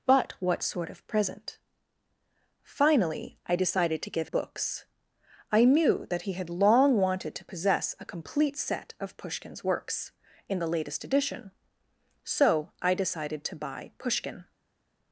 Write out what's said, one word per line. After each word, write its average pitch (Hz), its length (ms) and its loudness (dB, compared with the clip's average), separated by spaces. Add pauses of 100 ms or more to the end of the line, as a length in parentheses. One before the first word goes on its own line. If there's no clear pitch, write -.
But - 340 4
what 180 240 0
sort 170 260 -6
of 180 180 -16
present? - 520 -4 (1040)
Finally, - 840 0
I 180 100 2
decided 170 480 0
to - 60 -10
give 160 200 -4
books. - 580 -6 (640)
I 226 120 6
knew 277 460 4
that 175 140 -4
he 196 100 -4
had 170 160 -6
long 220 480 4
wanted 185 380 0
to - 100 -12
possess 175 540 0
a 196 60 -12
complete 277 520 -2
set - 420 -8
of - 180 -10
Pushkin's - 460 -10
works, - 480 -4 (380)
in 185 100 0
the 165 80 -2
latest 160 360 -4
edition; 269 480 -2 (720)
so, 170 480 2 (100)
I 180 140 2
decided 156 480 -4
to - 120 -8
buy 139 440 -10
Pushkin. - 460 -6 (680)